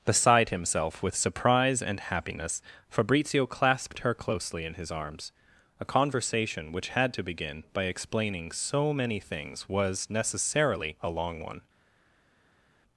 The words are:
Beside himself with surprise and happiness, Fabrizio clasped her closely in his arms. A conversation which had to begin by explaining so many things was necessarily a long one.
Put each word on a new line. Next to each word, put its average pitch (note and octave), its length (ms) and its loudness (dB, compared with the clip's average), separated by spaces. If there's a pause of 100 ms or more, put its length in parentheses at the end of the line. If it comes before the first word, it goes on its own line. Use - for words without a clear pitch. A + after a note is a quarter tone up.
Beside A#2 440 6
himself E2+ 540 -2
with F#2 120 0
surprise B2+ 640 2
and F#2+ 200 -2
happiness, - 640 -4 (260)
Fabrizio C3 560 2
clasped - 540 2
her A#2+ 160 0
closely F2 500 -4
in D#2+ 80 -8
his E2 160 -8
arms. D2+ 420 -8 (480)
A - 60 -6
conversation A2+ 880 0
which F2+ 260 -4
had B2+ 160 2
to G2+ 120 -4
begin D#2+ 400 -6 (100)
by G2 100 0
explaining F#2 680 -2
so D3 420 0
many A#2+ 260 -2
things C#2+ 480 -10
was F#2+ 420 0
necessarily G#2+ 920 0
a F2 80 -2
long E2 320 -4
one. - 220 -10 (1300)